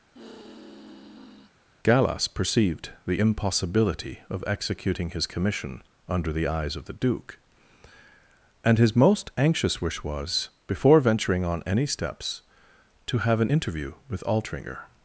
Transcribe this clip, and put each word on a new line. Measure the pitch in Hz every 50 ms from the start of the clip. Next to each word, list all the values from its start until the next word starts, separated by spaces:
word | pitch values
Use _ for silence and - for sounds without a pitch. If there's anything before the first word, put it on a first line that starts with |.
| _ _ _ - - - - - 415 - - - - - - - - - - - - - - - - - - - - _ _ _ _ _ _ _ _
Gallas | 107 117 135 117 82 71 - - -
perceived | _ - 95 - - 120 110 90 80 - - - - - _ -
the | 90
impossibility | - 107 110 107 - 107 98 - - - 85 87 110 113 98 76 - - - - - - _
of | - 92 - -
executing | 101 - - - 98 - - 98 90 - 90 82
his | - 85 - -
commission | - 87 90 104 104 - - 69 64 - - _ _ _ _ -
under | 87 90 78 82
the | 76 80 80 71
eyes | 80 80 78 73 -
of | 76 -
the | -
duke; | - - - 127 110 - - - - _ _ _ _ _ _ _ _ _ - - - - - - - _ _ _ _ _ _ _ _ _ -
and | 117 113 110
his | 120 113 107
most | 120 135 180 214 - - - _ -
anxious | 135 156 165 - - 90 - -
wish | 90 82 - -
was, | - 78 73 71 71 78 - - - - _ _ _
before | - 98 - - 131 151 160
venturing | 131 120 110 107 - - 92 90 92
on | 85 85 85 - 90
any | 95 113 143
steps, | 139 - - - 76 - _ - - - - _ _ _ _ _ _ _ _ _ _ _ _ _
to | - - 117
have | 107 117 113 110
an | 113 107
interview | 143 156 - 113 85 78 71 67 - - _
with | - - 92 -
Altringer. | - 107 110 107 - - - - - 64 - - - _ _